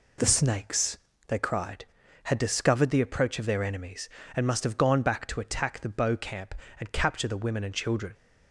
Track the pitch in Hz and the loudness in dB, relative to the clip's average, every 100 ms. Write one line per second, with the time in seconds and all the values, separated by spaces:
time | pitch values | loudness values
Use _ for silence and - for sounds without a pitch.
0 | _ - 117 - 135 101 - - - - | _ 0 2 4 4 0 -2 -2 -2 -4
1 | _ _ - 110 - 110 87 - - _ | _ _ -4 -2 0 -2 -4 -10 -18 _
2 | _ - - 120 117 - - 120 139 139 | _ -14 -2 0 0 2 4 4 4 4
3 | 123 - 123 - 113 101 101 95 90 - | 2 0 0 0 -2 0 0 -4 -8 -12
4 | - - - - 123 120 123 110 131 135 | -14 -16 -6 0 0 0 -2 2 4 6
5 | 123 110 - - 104 - 131 - 117 104 | 4 0 -4 -8 -4 -2 -2 -2 -6 0
6 | 117 117 - 101 95 - - - 120 - | 0 0 -4 -8 -8 -10 -12 -12 -6 2
7 | 156 - 110 101 117 110 101 98 - 113 | 0 0 -4 -2 -2 -2 -2 -4 0 -2
8 | 98 - _ _ _ | -2 -12 _ _ _